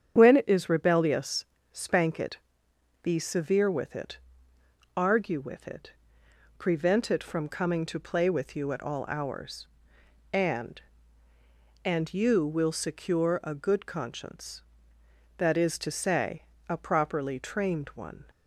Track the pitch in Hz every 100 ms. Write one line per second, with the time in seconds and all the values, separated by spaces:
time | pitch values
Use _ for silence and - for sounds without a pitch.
0 | _ 226 226 277 - 190 - 160 175 170
1 | 160 131 - - - _ _ - - 185
2 | 165 - - - _ _ _ _ _ _
3 | - 165 - 185 156 196 202 156 - 110
4 | - - - - _ _ _ _ _ -
5 | 185 220 196 156 135 - - - - _
6 | _ _ _ _ _ _ 196 165 175 208
7 | - 170 - 175 151 - 180 170 160 156
8 | - 175 180 160 - 151 143 131 - 147
9 | - 147 139 - - - - _ _ -
10 | _ _ _ 190 185 120 113 - - _
11 | _ _ _ _ _ _ _ _ 190 170
12 | 160 185 233 220 151 160 160 160 165 -
13 | - 170 165 175 160 147 - 202 - 170
14 | 123 - - - - - _ _ _ _
15 | _ _ _ - 170 156 170 - 151 -
16 | 196 165 110 - _ _ - 170 - 165
17 | 151 156 139 131 - 214 196 165 139 -
18 | 90 - - _